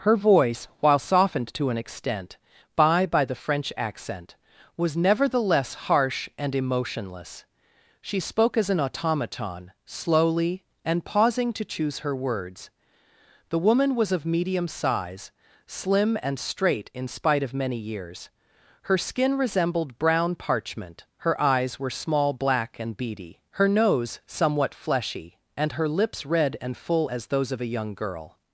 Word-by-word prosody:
Her 220 Hz, +3 st, +5 dB
voice, 180 Hz, -, +5 dB
while 150 Hz, -1 st, +7 dB
softened 180 Hz, -7 st, +2 dB
to 145 Hz, -3 st, -1 dB
an 120 Hz, -, -1 dB
extent 105 Hz, -4 st, -6 dB, 0.4 s
by 165 Hz, +4 st, +6 dB
by 160 Hz, -5 st, +3 dB
the 130 Hz, -1 st, -5 dB
French 145 Hz, -2 st, -2 dB
accent, 95 Hz, -4 st, -7 dB, 0.4 s
was 170 Hz, -2 st, -1 dB
nevertheless 205 Hz, -, +3 dB
harsh 135 Hz, -2 st, +1 dB
and 140 Hz, -2 st, -3 dB
emotionless. 120 Hz, -9 st, -4 dB, 0.6 s
She 200 Hz, -, -3 dB
spoke 225 Hz, +6 st, +1 dB
as 205 Hz, -3 st, +2 dB
an 190 Hz, -, +2 dB
automaton, 130 Hz, -, -3 dB
slowly, 165 Hz, +3 st, +1 dB, 0.2 s
and 165 Hz, +1 st, -1 dB
pausing 235 Hz, +3 st, +2 dB
to 215 Hz, 0 st, -5 dB
choose 150 Hz, -6 st, -3 dB
her 145 Hz, -2 st, -3 dB
words. 110 Hz, -9 st, -5 dB, 0.8 s
The 165 Hz, +1 st, 0 dB
woman 255 Hz, +9 st, +4 dB
was 225 Hz, -5 st, +1 dB
of 180 Hz, -5 st, -1 dB
medium 175 Hz, +2 st, 0 dB
size, 95 Hz, -, -3 dB, 0.4 s
slim 205 Hz, +3 st, +1 dB
and 140 Hz, -1 st, -3 dB
straight 180 Hz, -, -1 dB
in 130 Hz, 0 st, -5 dB
spite 145 Hz, +2 st, +1 dB
of 130 Hz, -2 st, -5 dB
many 130 Hz, -2 st, -2 dB
years. 105 Hz, -6 st, -9 dB, 0.5 s
Her 190 Hz, -, +2 dB
skin 260 Hz, +8 st, 0 dB
resembled 170 Hz, -, 0 dB
brown 165 Hz, +2 st, +3 dB
parchment; 85 Hz, -, -5 dB
her 165 Hz, -1 st, 0 dB
eyes 130 Hz, -3 st, +2 dB
were 130 Hz, -2 st, -4 dB
small, 145 Hz, -1 st, +1 dB
black 130 Hz, -3 st, -1 dB
and 115 Hz, -2 st, -6 dB
beady; 100 Hz, -8 st, -8 dB
her 200 Hz, +1 st, +3 dB
nose 200 Hz, -, +2 dB
somewhat 150 Hz, -4 st, 0 dB
fleshy 100 Hz, -9 st, -4 dB, 0.2 s
and 150 Hz, +1 st, -1 dB
her 160 Hz, 0 st, 0 dB
lips 195 Hz, +3 st, -1 dB
red 155 Hz, -2 st, +1 dB
and 125 Hz, 0 st, -6 dB
full 165 Hz, +2 st, 0 dB
as 120 Hz, -2 st, -5 dB
those 135 Hz, 0 st, -1 dB
of 130 Hz, -, -4 dB
a 120 Hz, -1 st, -4 dB
young 110 Hz, -2 st, -4 dB
girl. 90 Hz, -7 st, -8 dB
150 Hz, 150 wpm, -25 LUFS, 125-180 Hz, 0.8 s, while